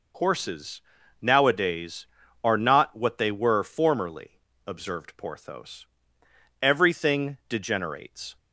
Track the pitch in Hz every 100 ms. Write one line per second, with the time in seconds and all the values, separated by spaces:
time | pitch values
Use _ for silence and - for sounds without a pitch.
0 | _ - 180 180 - 80 71 - _ _
1 | _ _ 113 135 135 104 95 85 85 -
2 | - _ _ _ 117 107 120 139 - 113
3 | 113 - 107 101 117 107 95 - 160 131
4 | 87 78 - _ _ _ - 82 - 85
5 | - - 85 76 - 65 - - - _
6 | _ _ _ _ _ _ 135 143 175 170
7 | 151 143 143 139 _ 117 95 101 85 69
8 | - - - - _